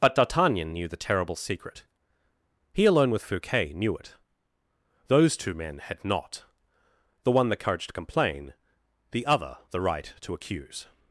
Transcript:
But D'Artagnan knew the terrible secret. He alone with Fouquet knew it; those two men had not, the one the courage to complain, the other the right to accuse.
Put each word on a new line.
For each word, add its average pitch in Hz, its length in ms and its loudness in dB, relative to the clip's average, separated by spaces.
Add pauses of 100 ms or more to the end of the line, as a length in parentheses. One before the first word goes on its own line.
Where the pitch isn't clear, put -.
But 131 140 4
D'Artagnan 120 580 2
knew 87 140 -4
the 80 100 -8
terrible 90 380 0
secret. - 500 -8 (880)
He 202 120 4
alone 151 260 6
with 107 100 0
Fouquet 95 500 -2
knew 90 280 -2
it; - 180 -20 (920)
those 147 280 6
two - 180 -6
men 80 240 -8
had - 280 -10
not, - 400 -2 (760)
the 127 80 2
one 123 180 4
the 101 80 0
courage 90 300 -4
to - 60 -18
complain, 76 600 -4 (580)
the 117 140 -2
other 90 320 -2 (140)
the 90 100 -4
right 80 400 -2
to 90 140 -8
accuse. - 520 -12 (240)